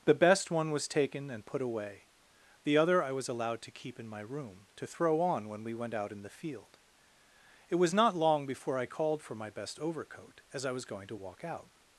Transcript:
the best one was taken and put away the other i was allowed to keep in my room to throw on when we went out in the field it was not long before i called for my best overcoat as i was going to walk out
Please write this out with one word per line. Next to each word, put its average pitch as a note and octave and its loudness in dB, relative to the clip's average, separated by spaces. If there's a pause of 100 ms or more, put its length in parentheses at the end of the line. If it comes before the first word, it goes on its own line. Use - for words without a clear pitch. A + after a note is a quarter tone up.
the D3+ 8
best F3+ 6
one D#3+ 0
was D3 -2
taken C#3+ 0
and A2+ -10
put C#3 -4
away G#2 -6 (540)
the D3 2
other E3 6
i C3+ -4
was C3+ -4
allowed A#2 -2
to - -16
keep - -14
in A#2 -12
my G#2+ -10
room G#2+ -12 (120)
to C3+ -8
throw D#3+ 2
on D3+ 0
when G#2 -8
we A2+ -6
went A#2 -6
out G#2 -4
in G2+ -12
the G2+ -12
field B2+ -12 (920)
it - 0
was E3+ 4
not G#3+ 6
long D#3 4
before C3 -2
i B2 -2
called D#3 0
for - -10
my G#2+ -8
best - -10
overcoat - -8 (120)
as C3+ -6
i C3+ -2
was B2+ -6
going G2+ -10
to A2+ -8
walk F#2+ -12
out E3 -10 (280)